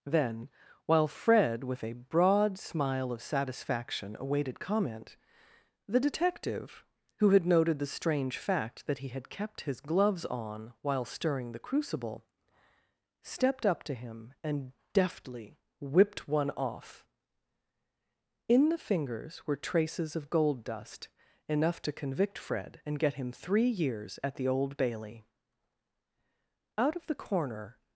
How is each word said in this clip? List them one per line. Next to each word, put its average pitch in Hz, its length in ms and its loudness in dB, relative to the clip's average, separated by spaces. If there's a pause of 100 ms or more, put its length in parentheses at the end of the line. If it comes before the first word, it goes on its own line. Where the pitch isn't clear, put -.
Then, 127 440 0 (360)
while 160 220 6
Fred, 143 560 4
with 127 200 -4
a 113 100 -4
broad 185 640 4
smile 135 540 -2
of 117 100 -4
satisfaction, 123 1000 -4
awaited 139 400 -2
comment, 143 560 -4 (720)
the 220 120 4
detective, 254 840 0 (340)
who 208 120 6
had 190 160 6
noted 165 340 4
the 143 60 0
strange 139 520 -2
fact 135 500 -4
that 139 120 -2
he 131 100 -8
had 123 200 -8
kept - 320 -8
his 135 180 -4
gloves 180 460 2
on 110 560 -6
while 135 240 0
stirring 131 460 -2
the 117 80 -8
crucible, 120 640 -4 (1000)
stepped - 440 -2
up 180 180 2
to 147 100 -6
him 113 400 -10 (100)
and 143 280 -4 (220)
deftly 123 640 -2 (220)
whipped 156 480 2
one 143 240 2
off. - 540 -6 (1400)
In 262 220 6
the 330 80 0
fingers 139 680 -4
were 147 100 0
traces 160 600 -2
of 143 160 -6
gold 151 320 2
dust - 460 -10 (380)
enough 151 360 2
to 151 80 -2
convict 143 460 -2
Fred - 480 -6
and 147 140 -2
get 143 140 2
him 123 180 -4
three 208 360 0
years 135 560 -2
at 139 120 -4
the 127 120 -2
Old 135 300 0
Bailey. 113 460 -2 (1500)
Out 269 180 2
of 339 100 -10
the 311 100 -2
corner 120 640 -4 (180)